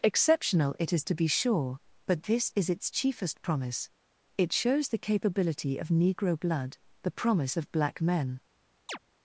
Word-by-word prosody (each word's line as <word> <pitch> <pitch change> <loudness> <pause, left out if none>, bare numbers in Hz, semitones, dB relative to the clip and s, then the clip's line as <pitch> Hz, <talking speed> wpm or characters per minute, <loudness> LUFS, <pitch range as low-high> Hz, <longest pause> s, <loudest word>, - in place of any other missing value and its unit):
Exceptional 195 - +4
it 170 +1 -1
is 165 -4 +1
to 180 - -1
be 165 +1 +1
sure, 150 - +1 0.3
but 175 -4 0
this 230 +5 +1
is 190 -4 +1
its 180 +3 -2
chiefest 250 - -1
promise; 130 -8 -3 0.4
it 180 -3 +1
shows 270 +8 +2
the 225 - -2
capability 185 -10 -1
of - - -7
Negro 175 0 +2
blood, 145 -7 -3 0.3
the 180 - -1
promise 175 - 0
of 155 - -3
black 150 -2 0
men. 155 -7 0
175 Hz, 155 wpm, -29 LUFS, 150-205 Hz, 0.4 s, Exceptional